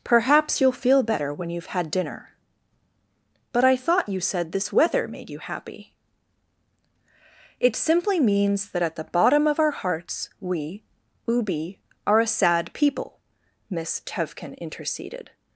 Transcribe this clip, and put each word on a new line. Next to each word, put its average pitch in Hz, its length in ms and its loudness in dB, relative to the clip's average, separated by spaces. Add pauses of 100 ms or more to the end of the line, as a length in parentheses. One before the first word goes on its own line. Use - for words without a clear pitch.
"Perhaps 262 560 4
you'll 262 120 6
feel 262 320 2
better 147 300 -2
when 170 160 -6
you've 170 240 -8
had 175 180 -2
dinner. 180 420 -4 (1200)
But 247 100 4
I 262 120 6
thought 330 340 0
you 190 100 -2
said 170 320 -4
this 196 220 -4
weather 202 340 2
made - 220 -12
you 147 80 -10
happy." - 560 -12 (1700)
"It 247 160 4
simply 349 440 2
means 202 500 2
that 175 120 -2
at 165 140 -2
the - 140 -8
bottom 254 360 4
of 302 140 2
our 311 120 2
hearts - 580 -6 (100)
we 180 440 -6 (440)
Ubi 196 520 -2 (280)
are 214 120 4
a 226 80 2
sad 175 460 0
people," - 460 -2 (500)
Miss 165 380 -6
Tevkin - 500 -6
interceded. - 720 -10 (260)